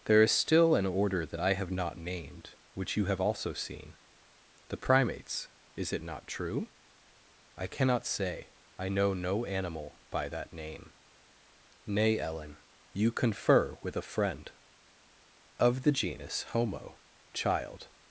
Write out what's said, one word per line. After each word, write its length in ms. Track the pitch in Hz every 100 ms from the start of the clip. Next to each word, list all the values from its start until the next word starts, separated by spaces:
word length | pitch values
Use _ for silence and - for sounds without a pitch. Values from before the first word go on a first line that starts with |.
"There 180 | - 107
is 80 | 110
still 440 | - - 160 165
an 100 | 131
order 400 | 95 95 139 92
that 140 | 78 80
I 140 | 92
have 180 | 95 90
not 260 | 92 87 -
named, 580 | 82 90 71 80 - - -
which 240 | - 92 -
you 80 |
have 160 | 98 92
also 320 | 92 90 87
seen. 420 | 76 - 73 82 - - - - _ _ - -
The 80 | -
primates, 720 | - 131 123 80 - - - _ -
is 180 | - 92
it 80 | 87
not 240 | 82 82
true?" 440 | - - 87 113 220 _ _ _ - - - - _
"I 120 | - 95
cannot 400 | - 131 123 -
say. 420 | - 92 82 - - - -
I 100 | 95
know 240 | 98 101
no 320 | 92 90 104
animal 540 | 113 95 90 80 73 - -
by 180 | 82 73
that 240 | 80 78
name." 400 | 80 78 78 80 - _ - _ - _ _ - -
"Nay, 320 | - 101 110 110
Ellen, 400 | 80 80 76 73 - _ -
you 180 | 98 110
confer 680 | - 120 104 - 131 71 71
with 120 | 92
a 140 | 90 -
friend. 420 | - 101 76 - - - - _ _ _ - - _ - -
Of 240 | 123 131
the 80 | 147
genus, 540 | 143 90 - 73 - -
homo, 500 | 117 117 90 - - - - -
child?" 560 | - 110 87 53 - - - _